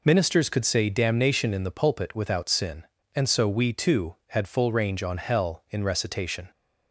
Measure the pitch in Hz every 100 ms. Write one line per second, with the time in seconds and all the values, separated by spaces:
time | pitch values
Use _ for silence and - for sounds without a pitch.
0 | 147 180 175 175 147 135 - 117 107 98
1 | 113 117 131 135 117 98 92 - 151 -
2 | 90 110 104 92 - - 92 78 - _
3 | _ - 139 - 107 101 123 113 - 127
4 | 82 - _ 113 98 - 123 113 104 95
5 | 92 92 - 117 87 82 _ 104 101 92
6 | - - 87 - 92 _ _ _ _